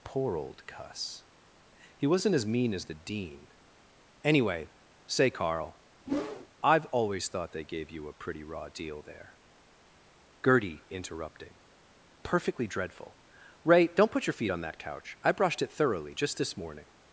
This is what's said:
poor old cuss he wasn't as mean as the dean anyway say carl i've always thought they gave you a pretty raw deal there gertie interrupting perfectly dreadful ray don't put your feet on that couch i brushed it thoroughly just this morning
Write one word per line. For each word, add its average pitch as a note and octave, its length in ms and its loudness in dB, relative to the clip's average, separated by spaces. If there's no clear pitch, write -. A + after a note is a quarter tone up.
poor C3+ 320 -2
old C#2 300 -8
cuss - 600 -12
he C#3 120 0
wasn't F#3 280 4
as A#2 100 2
mean A#2 280 2
as F2 120 -4
the D#2+ 100 -10
dean D#2 560 -8
anyway G#2+ 460 2
say C3+ 220 4
carl E2 480 -2
i've D3+ 220 6
always G2+ 420 0
thought F2 240 -4
they D#2+ 120 -6
gave D#2 280 -6
you D2+ 160 -8
a D2 40 -12
pretty D#2 300 -10
raw D2+ 280 -10
deal D2+ 320 -8
there - 360 -18
gertie G#2 460 4
interrupting D#2+ 720 -10
perfectly F3 440 -2
dreadful - 520 -6
ray E3+ 220 8
don't G#3 240 4
put - 140 -2
your D#3 80 0
feet G2+ 180 0
on E2+ 120 -2
that D#2+ 160 -8
couch - 460 -10
i D3+ 80 6
brushed F3+ 320 2
it - 80 -4
thoroughly E2+ 420 0
just C#3+ 240 -4
this - 220 -4
morning D2+ 300 -10